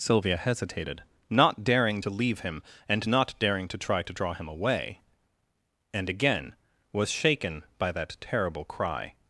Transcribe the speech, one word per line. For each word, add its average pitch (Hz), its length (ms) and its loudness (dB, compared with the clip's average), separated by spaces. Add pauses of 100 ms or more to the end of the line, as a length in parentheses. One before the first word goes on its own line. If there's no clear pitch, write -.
Sylvia 101 340 4
hesitated, 82 680 -4 (260)
not 123 340 6
daring 113 380 2
to 101 100 -4
leave 107 320 -2
him 80 220 -6 (240)
and 104 220 0
not 127 340 2
daring 98 300 2
to - 80 -8
try 90 240 0
to - 100 -8
draw 87 220 -2
him 85 120 -8
away; 82 540 -2 (920)
and 95 160 -2
again 95 440 0 (380)
was 104 180 0
shaken 95 540 0 (140)
by 92 160 0
that - 260 -6
terrible 85 460 -2
cry. 73 500 -4 (140)